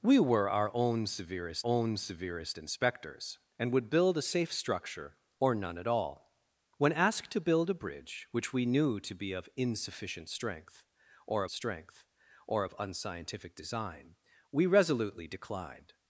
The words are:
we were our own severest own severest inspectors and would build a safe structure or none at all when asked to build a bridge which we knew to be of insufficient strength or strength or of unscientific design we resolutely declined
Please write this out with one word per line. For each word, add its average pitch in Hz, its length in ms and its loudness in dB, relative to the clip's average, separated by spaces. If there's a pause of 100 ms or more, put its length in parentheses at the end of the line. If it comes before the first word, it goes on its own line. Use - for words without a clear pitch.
we 269 140 8
were 117 320 6
our 104 240 2
own 117 320 2
severest 87 600 -6
own 117 320 2
severest 87 640 -6
inspectors - 800 -4 (180)
and 120 140 -2
would 120 180 2
build 175 280 4
a 151 40 0
safe 170 300 -2
structure - 640 -6 (240)
or 131 160 4
none 90 220 -4
at 90 100 -6
all 98 460 -2 (460)
when 143 120 6
asked 180 400 2
to - 80 0
build 165 300 2
a 196 40 0
bridge 71 600 -10
which - 180 0
we 123 140 2
knew 127 340 4
to - 160 -8
be 95 160 -4
of 92 240 -4
insufficient 104 720 -4
strength - 580 -8 (400)
or 107 240 0
strength - 580 -8 (400)
or 104 200 2
of 92 160 -6
unscientific 92 760 -6
design 87 600 -8 (340)
we 160 160 4
resolutely 123 640 4
declined 80 680 -10 (160)